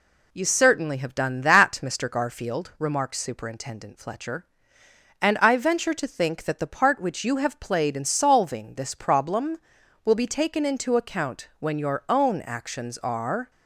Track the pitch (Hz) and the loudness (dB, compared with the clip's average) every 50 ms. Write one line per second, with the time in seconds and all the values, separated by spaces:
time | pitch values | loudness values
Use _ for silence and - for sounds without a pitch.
0 | _ _ _ _ _ _ _ 180 185 - - - 262 262 233 131 160 151 143 131 | _ _ _ _ _ _ _ -4 -2 0 2 6 6 4 4 4 -2 -4 -4 -6
1 | 139 127 _ - 131 131 127 127 131 151 175 196 202 - - - - 131 - - | -6 -6 _ -2 -2 -2 -2 0 4 6 8 8 8 6 2 -8 -8 -8 -6 -6
2 | - 123 - 123 120 120 - - 120 117 113 151 180 - - _ 156 147 147 139 | -6 -4 -2 -2 -2 -2 -4 -8 -6 -6 -4 -6 -6 -10 -8 _ -4 -2 -2 -2
3 | 135 - - - - - 117 - - 113 113 110 - - 113 107 107 104 - - | -4 -4 -6 -8 -8 -8 -8 -8 -10 -10 -10 -10 -12 -12 -12 -12 -14 -18 -18 -14
4 | - - 110 - - 120 123 170 _ _ _ _ _ _ _ _ _ _ _ _ | -12 -14 -12 -10 -10 -8 -8 -10 _ _ _ _ _ _ _ _ _ _ _ _
5 | _ _ _ _ - 202 214 - 196 220 247 254 233 320 339 339 - - 320 - | _ _ _ _ 0 2 4 6 6 6 6 4 2 0 0 2 0 -4 -2 -4
6 | - 277 - - 175 156 160 - - - 156 _ 156 - - - 262 269 277 - | -6 -8 -2 0 0 0 0 -4 -4 -4 -2 _ -4 -8 0 2 4 4 4 2
7 | 185 175 160 - - 226 277 269 277 294 - _ - - 196 170 151 147 139 139 | -4 -6 -6 -2 -2 -2 0 0 0 -2 -4 _ -6 -2 0 2 2 0 0 -2
8 | 139 - - - 277 285 277 247 190 147 127 110 107 113 120 - 131 - - _ | -4 -2 0 2 4 6 6 6 4 2 -4 -10 -10 -12 -10 -8 -8 -8 -10 _
9 | - - 156 135 139 160 185 226 277 311 320 - _ _ _ _ _ _ _ _ | 0 2 2 2 2 0 -2 -2 -2 -4 -6 -8 _ _ _ _ _ _ _ _
10 | _ 220 220 208 247 240 - 277 311 320 - 320 294 285 277 247 - 254 240 240 | _ 2 2 2 2 -4 -2 -2 -2 -2 0 -2 -2 -2 -2 -2 -2 0 0 0
11 | 233 - - 190 151 131 113 - - _ _ _ 147 156 151 151 147 143 139 - | 0 -2 -4 -4 -4 -4 -6 -10 -16 _ _ _ -4 -4 -2 -2 -2 -2 -4 -4
12 | _ - 240 269 285 262 208 147 - 120 120 117 _ - - 139 120 120 120 - | _ 0 2 2 2 2 0 -2 -6 -8 -10 -8 _ -10 -10 -8 -8 -8 -10 -8
13 | - 123 120 113 113 123 165 233 247 _ _ _ _ | -6 -4 -4 -4 -4 -4 -4 -6 -6 _ _ _ _